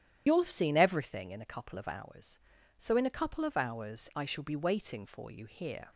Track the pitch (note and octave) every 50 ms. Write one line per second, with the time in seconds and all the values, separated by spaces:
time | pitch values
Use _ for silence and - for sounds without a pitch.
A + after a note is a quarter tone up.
0 | _ _ _ _ _ C#4+ D#4+ F4+ F4 - - - F3+ D3+ D3 D#3 F3+ F#3 F#3 D#3
1 | C#3 - - G2 F#2+ F2+ F#2 G#2+ A2 - - B2+ - - - F#2+ - - D2 G2
2 | - - - - - - - - _ _ - - _ _ _ _ - - A3+ B3
3 | B3+ C4 - - D#4+ D4+ - - D#4 D4+ - D3+ B2+ A#2+ A2+ A#2 A2 G#2+ A2 -
4 | - - - D3+ C#3+ C#3 - - C#3+ D3 D3+ D3 D#3 F3 G3+ G#3+ - - - G#2+
5 | G2 - - - A2+ A2+ A2 A2 A2 A2 - - F3+ D3+ G#2 - - - _